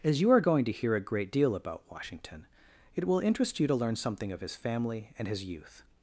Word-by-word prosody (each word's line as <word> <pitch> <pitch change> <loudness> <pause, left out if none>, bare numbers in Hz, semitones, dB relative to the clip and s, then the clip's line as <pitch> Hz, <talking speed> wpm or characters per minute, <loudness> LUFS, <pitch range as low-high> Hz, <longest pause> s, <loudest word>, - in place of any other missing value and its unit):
As 150 -3 +2
you 215 +8 +5
are 255 -2 +9
going 160 - +4
to 115 - -2
hear 115 +1 -1
a 105 - 0
great 100 -1 -4
deal 140 -2 +2
about - - -10
Washington, 80 0 -13 0.5
it 175 - -3
will 185 0 +2
interest 240 +5 +1
you 150 - +3
to 145 - +2
learn 115 -2 -1
something 105 -4 -4
of 90 - -9
his - - -8
family 115 -2 -5
and 115 - -5
his 100 -1 -5
youth. 85 -5 -13
115 Hz, 240 wpm, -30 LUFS, 105-155 Hz, 0.5 s, are